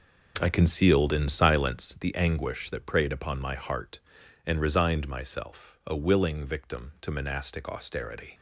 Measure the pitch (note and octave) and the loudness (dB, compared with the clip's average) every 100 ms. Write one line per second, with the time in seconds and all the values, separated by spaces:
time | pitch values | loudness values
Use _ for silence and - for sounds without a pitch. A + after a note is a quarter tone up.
0 | _ _ _ - F2+ - E2+ - F#2 D2 | _ _ _ -2 0 6 6 8 6 6
1 | D2 D#2 C#2+ - E2 D2+ C2+ C2 - - | 4 2 0 4 4 4 0 -2 -4 -2
2 | F2+ - F2 D#2+ C2+ C2 - - - E2+ | -6 0 0 0 -4 -6 -8 -10 -2 0
3 | D2 C#2 D#2 C#2 C2+ C2+ - B1+ - - | 0 -4 -6 -6 -6 -8 -6 -6 -8 -20
4 | _ - - _ - D#2+ D2+ D#2+ E2+ D#2 | _ -20 -20 _ -4 0 2 2 2 0
5 | C#2 B1+ C2 - - - - _ - D#2 | -4 -6 -6 -6 -8 -16 -20 _ -8 -4
6 | D#2+ G2 F2+ D2+ C#2 C#2 _ A#1+ B1+ - | 2 2 2 -2 -6 -8 _ -12 -12 -10
7 | - D2 C#2 C#2 - - - - - C#2+ | -6 -6 -4 -6 -6 -8 -10 -8 -6 -6
8 | A#1 A1+ - - | -8 -12 -16 -20